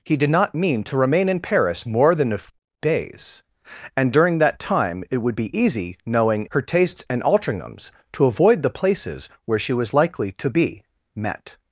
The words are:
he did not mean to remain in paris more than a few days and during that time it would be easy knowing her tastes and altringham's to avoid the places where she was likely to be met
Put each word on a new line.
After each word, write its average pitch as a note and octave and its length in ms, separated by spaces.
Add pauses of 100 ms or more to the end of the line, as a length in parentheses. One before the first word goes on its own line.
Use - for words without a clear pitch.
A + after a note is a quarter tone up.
he D#3 140
did C#3+ 140
not F3+ 240
mean D3+ 300
to C#3 120
remain D3 320
in F#3 120
paris A2 440
more B2+ 300
than C3 180
a G2 60
few - 100 (320)
days - 640 (520)
and C3 160
during E3 280
that D3+ 180
time F#2 540
it C3 80
would A#2 160
be A2 200
easy A#2 400 (120)
knowing A2 420
her C#3+ 120
tastes F3 460
and B2 140
altringham's G#2 720 (220)
to C#3+ 120
avoid D#3+ 380
the B2+ 80
places B2+ 580 (160)
where A2 140
she - 120
was A#2+ 220
likely C#3 380
to - 180
be A#2 320 (320)
met - 440 (140)